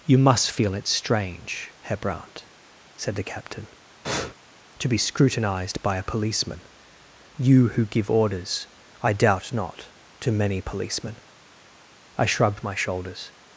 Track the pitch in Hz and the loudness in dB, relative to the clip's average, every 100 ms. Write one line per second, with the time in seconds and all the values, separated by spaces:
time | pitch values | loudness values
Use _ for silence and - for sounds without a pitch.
0 | - 131 135 117 - - 104 98 - - | 6 6 8 6 0 0 0 0 -2 -4
1 | - 113 95 87 - - - - - 101 | 0 -2 -2 -8 -12 -12 -12 -16 -8 -6
2 | 101 82 - - - - - - - - | -4 -6 -10 -20 -20 -20 -20 -20 -20 -8
3 | - 101 - - - - 101 - - - | -6 -6 -8 -10 -12 -14 -14 -20 -20 -14
4 | - - - - - - - - 135 117 | -6 -6 -6 -14 -20 -20 -20 -6 0 0
5 | - - 135 - 107 92 92 - 104 92 | -2 2 2 4 -2 -2 -4 -4 -2 -2
6 | - 113 107 110 - 87 - - - - | -4 -4 -2 -2 -6 -8 -16 -20 -20 -20
7 | - - - - 127 131 120 - 110 117 | -20 -20 -18 0 6 8 8 2 0 0
8 | 101 113 107 95 92 - - - - - | 2 2 2 -2 -6 -8 -10 -20 -20 -4
9 | 117 101 113 92 - 117 87 - - - | -2 4 4 4 -2 -6 -6 -10 -20 -20
10 | - - 127 104 104 95 - 98 101 - | -20 -6 -2 0 0 -2 -6 -8 -6 -6
11 | 113 113 - - - - - - - - | -8 -14 -20 -20 -20 -20 -20 -20 -20 -20
12 | - - 117 - 110 101 104 98 - 92 | -12 -2 0 4 2 2 -8 -6 -4 -4
13 | 92 92 - - - | -6 -12 -16 -18 -20